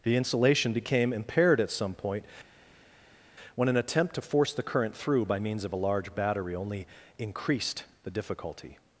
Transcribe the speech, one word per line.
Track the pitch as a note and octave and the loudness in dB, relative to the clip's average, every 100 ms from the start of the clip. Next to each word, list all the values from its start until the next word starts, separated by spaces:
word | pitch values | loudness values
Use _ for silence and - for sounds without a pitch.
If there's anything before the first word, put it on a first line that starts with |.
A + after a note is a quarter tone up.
The | A#2 | 2
insulation | B2 B2+ B2 B2+ D3 A#2+ | 2 2 4 4 4 2
became | A#2 - B2+ A#2+ | -2 0 2 2
impaired | A2+ A2 - F3 C3 | 0 0 4 6 4
at | G2+ | 2
some | - G2 | -2 -4
point, | F#2 G2+ G2+ - - - - - - - - - - - - - | -4 -4 -4 -8 -20 -20 -20 -20 -20 -20 -20 -20 -20 -20 -20 -12
when | - B2+ | 0 2
an | B2 | 2
attempt | A#2+ D#3 E3+ | 2 0 0
to | - | -2
force | - D3 C#3+ | 0 2 2
the | - | 0
current | - C3+ A2 | -2 0 0
through | - - C3+ G2+ | -4 0 2 2
by | G2+ | 0
means | G#2+ G#2+ | 0 -4
of | F#2+ | -4
a | F#2 | -2
large | G2 G2+ F#2+ | 0 0 -2
battery | G#2+ G2+ G2+ F2+ | -2 -2 -2 -4
only | F2 G2+ G2+ F2+ - - - | -6 -4 -6 -8 -18 -20 -10
increased | A2 - - C3 - - - _ | -8 -4 -2 -2 -2 -8 -14 _
the | - | -8
difficulty. | F#2+ - F#2+ E2+ - A#2 G#2+ _ _ | -6 -6 -8 -8 -10 -16 -20 _ _